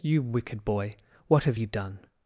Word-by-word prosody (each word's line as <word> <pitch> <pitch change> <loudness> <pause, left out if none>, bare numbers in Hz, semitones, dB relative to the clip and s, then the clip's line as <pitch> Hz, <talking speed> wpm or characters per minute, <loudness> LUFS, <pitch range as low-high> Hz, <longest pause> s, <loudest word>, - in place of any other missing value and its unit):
"You 155 -2 +3
wicked 115 -3 -4
boy, 105 0 -1 0.3
what 155 -3 +7
have 135 -7 +1
you 115 - -1
done?" 100 -2 -6
110 Hz, 185 wpm, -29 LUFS, 105-140 Hz, 0.3 s, what